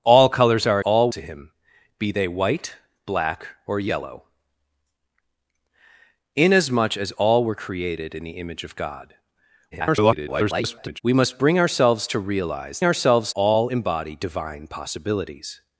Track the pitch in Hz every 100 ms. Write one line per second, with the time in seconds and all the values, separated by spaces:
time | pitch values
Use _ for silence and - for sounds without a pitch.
0 | 117 123 131 - 120 113 117 101 101 113
1 | 120 110 78 73 71 _ _ _ _ _
2 | 104 101 92 90 95 156 - - _ _
3 | - 95 80 78 - - - 101 98 78
4 | 69 62 _ _ _ _ _ _ _ _
5 | _ _ _ _ _ _ _ _ _ _
6 | _ _ _ - 175 190 143 123 110 101
7 | 101 - 104 117 117 104 - 92 87 82
8 | 80 80 82 85 85 80 85 - 78 69
9 | - _ _ _ _ _ _ - 80 156
10 | 107 98 73 69 104 92 113 - - -
11 | 117 131 127 - 143 180 175 - 123 117
12 | - 117 98 98 87 69 69 - 175 165
13 | 139 120 107 - 101 110 117 123 98 80
14 | 80 76 92 87 78 73 76 - 71 87
15 | 82 104 82 71 - - _